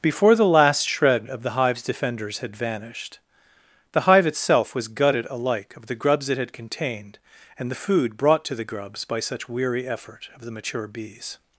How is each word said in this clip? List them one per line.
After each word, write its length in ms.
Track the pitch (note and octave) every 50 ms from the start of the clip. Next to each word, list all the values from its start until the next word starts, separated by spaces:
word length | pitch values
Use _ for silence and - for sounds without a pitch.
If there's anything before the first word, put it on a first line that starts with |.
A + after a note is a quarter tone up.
Before 320 | - D#3 D3+ - G3+ G#3+ A#3
the 120 | A3 A3
last 420 | F#3+ E3 D#3 D3 C#3+ C#3+ - -
shred 420 | - - - D3+ C#3 B2+ A2+ G#2+ -
of 140 | C3+ A2+
the 80 | A#2 A#2+
hive's 320 | A2 C3 C3 B2+ A#2+ A#2+
defenders 560 | - - A#2+ - - B2 A#2+ A2 G#2+ G#2 G#2 -
had 180 | - A2+ G2
vanished, 640 | G#2 A#2+ A2+ A2 G#2 G#2+ A#2 A2+ - - - - _ _ _ _ _ _ _ _ _ _ _ _ _ _ _
the 100 | - D3+
hive 240 | - F#3 F#3+ F#3+ F3+
itself 480 | D#3+ - - - - D#3+ B2 A2 - -
was 140 | C3 A2 A2
gutted 380 | A2+ A2+ C#3 C#3+ C#3 A#2+ - -
alike 460 | C#3 A#2+ A#2+ B2+ A#2+ G#2 F#2+ _ -
of 100 | - A2+
the 80 | A2 B2
grubs 360 | A#2 - C#3+ D3 D3 C3+ C3+
it 80 | C3+ C3
had 160 | B2+ A2+ -
contained 640 | - A2+ A2+ - - D#3+ C3 A#2 G#2 G#2 G2+ G#2 _ _ _ _ - - _ _ -
and 120 | B2+ B2
the 40 | C3
food 420 | - - - G3 F3 C3 A2 G#2+
brought 260 | A2 C3+ D3 D#3+ D#3 -
to 80 | - C3+
the 100 | A2 A2+
grubs 400 | G#2+ A2+ G2+ G2+ G2+ G#2 - -
by 160 | - A#2 A2+
such 280 | A2 - C3 A2+ - -
weary 380 | A#2 B2 C3 B2+ A#2+ B2+ B2+
effort 440 | B2+ A#2+ A2 - - A2 - - - -
of 80 | -
the 80 | A#2 A#2
mature 360 | A2 A2 - - - A#2+ G#2+
bees. 500 | A2 G#2+ A#2 A2 G#2+ G2+ - - - - _ _ _ _